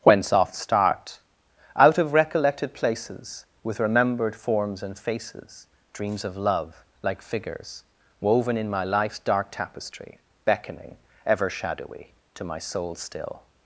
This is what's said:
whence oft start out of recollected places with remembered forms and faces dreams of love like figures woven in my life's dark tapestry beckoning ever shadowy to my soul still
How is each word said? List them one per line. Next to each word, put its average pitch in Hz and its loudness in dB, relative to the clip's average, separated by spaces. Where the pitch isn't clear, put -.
whence 101 6
oft 95 4
start - 0
out 156 8
of 156 0
recollected 147 2
places - -6
with 110 -4
remembered 117 2
forms 104 -2
and 98 -8
faces - -10
dreams 104 -6
of 95 -6
love 90 0
like 95 -4
figures - -10
woven 117 2
in 110 -4
my 98 -2
life's 104 0
dark 98 0
tapestry - -12
beckoning - -2
ever 101 2
shadowy - -8
to - -10
my 82 -8
soul 85 -6
still - -12